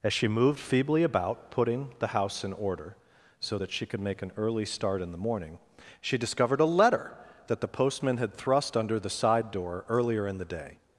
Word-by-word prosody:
As - - +2
she 120 - +3
moved 125 +6 +3
feebly 140 +4 +3
about 165 - 0
putting 120 +2 0
the 115 - 0
house 100 -1 -1
in 100 -1 -5
order, 95 -2 -6 0.4
so - - -3
that - - -6
she - - -2
could - - -6
make 100 -1 -4
an 95 -2 -7
early 110 0 -1
start 100 -3 -2
in 90 -1 -7
the 85 - -11
morning, 95 -5 -4 0.4
she 130 - 0
discovered 125 +3 +1
a 155 - +8
letter 195 +9 +5 0.3
that - - -2
the - - -1
Postman 130 -1 0
had 115 -5 -2
thrust 135 0 +1
under 110 -1 +1
the - - -7
side 115 0 +2
door 90 -1 -6
earlier 115 -3 +1
in 100 -1 -5
the 90 - -7
day. - - -11
115 Hz, 210 wpm, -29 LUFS, 100-130 Hz, 0.4 s, a